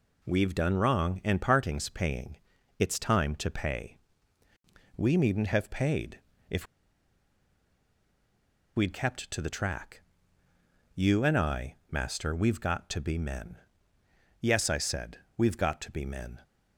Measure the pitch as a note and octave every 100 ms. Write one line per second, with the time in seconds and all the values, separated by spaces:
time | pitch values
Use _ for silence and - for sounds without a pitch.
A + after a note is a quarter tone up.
0 | _ _ - F#2 G2 F2 E2+ F#2+ A#2 A#2
1 | E2 F#2 G#2+ F#2+ - C3+ G2+ D2 - -
2 | E2+ B1+ C2 D2+ _ _ _ _ F#2 -
3 | - A2 D2 D2+ - - D#2 B1 - _
4 | _ _ _ _ _ _ _ - _ -
5 | A2+ E3+ B2+ G2 G#2+ G#2+ - - C#3 A#2
6 | A1+ - _ _ _ F#2 - _ _ _
7 | _ _ _ _ _ _ _ _ _ _
8 | _ _ _ _ _ _ _ - G2 -
9 | B2+ - - - D#2+ - G2 D2+ - -
10 | _ _ _ _ _ _ _ _ _ -
11 | F#3+ G3+ C#3 D3+ D#2 B1+ B1+ - _ D2+
12 | B1+ - D#2 E2 A2 G#2 F2 E2+ _ -
13 | D2+ E2 D2+ C2 - - _ _ _ _
14 | _ _ _ _ A2+ A2+ - D2+ - C#2
15 | A#1 - _ - A#2 D#2+ E2+ D#2 - D#2+
16 | C2+ C2+ A#1+ C2 _ _ _